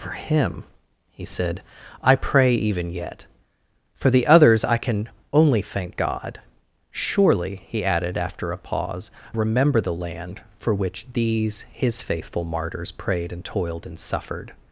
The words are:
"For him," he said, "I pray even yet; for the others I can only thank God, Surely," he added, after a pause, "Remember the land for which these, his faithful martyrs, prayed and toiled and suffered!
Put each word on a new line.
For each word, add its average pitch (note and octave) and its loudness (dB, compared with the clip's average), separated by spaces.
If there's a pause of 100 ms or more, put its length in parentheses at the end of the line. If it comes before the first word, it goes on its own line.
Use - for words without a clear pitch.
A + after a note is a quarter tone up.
"For - -10
him," A#2+ 0 (500)
he F#2 -10
said, E2+ 0 (400)
"I C3+ 6
pray C3 2
even F#2 -2
yet; - -10 (680)
for - 0
the B2+ 4
others C#3+ 8
I A#2 0
can A2 -2 (220)
only C#3+ 4
thank F#2+ -6
God, F2+ -4 (500)
Surely," G2 0
he G#2 -2
added, F2+ 0
after F2 -4
a F2 -4
pause, F2+ -6 (220)
"Remember A#2 2
the F2+ -2
land F2 -8 (160)
for G#2+ 0
which F#2+ -4
these, A2+ 0
his - 0
faithful E2+ -4
martyrs, E2 -4
prayed F2 -4
and F2 -10
toiled E2+ -4
and E2 -8
suffered! - -2 (180)